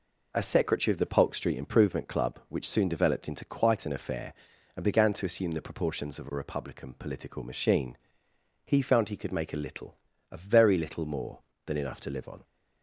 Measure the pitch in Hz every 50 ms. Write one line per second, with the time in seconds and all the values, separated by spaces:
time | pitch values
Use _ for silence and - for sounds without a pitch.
0 | _ _ _ _ _ _ - 107 107 - - 143 139 - - 85 - 113 98 87
1 | 87 - - 110 90 - - - - 92 73 62 73 - - 117 107 95 - 85
2 | - - - 76 62 60 - - _ _ 80 82 - - - 113 98 90 82 78
3 | 90 80 69 - - - 76 - - _ - - - 113 113 - - 76 71 65
4 | - - 65 58 - - - _ - _ _ _ _ _ _ 92 87 104 95 113
5 | 107 107 101 - - 87 - - 95 85 80 78 - - - - 90 82 - -
6 | - 73 71 - 69 65 69 71 69 - - 76 - 71 67 - - 67 65 _
7 | - 76 67 - - 69 - 65 60 62 65 - - 113 101 80 65 62 62 _
8 | _ _ _ _ _ _ _ _ _ _ _ _ _ - 143 139 131 - 135 120
9 | 107 - 107 - - 90 92 85 80 - - 76 73 71 - - - - _ _
10 | _ _ _ _ _ _ - 80 90 98 117 117 113 107 98 85 80 78 - -
11 | 80 76 73 67 62 55 52 - _ _ _ _ _ - 76 76 71 65 60 -
12 | - - 69 65 - - - - - _ _ _ _ _ _ _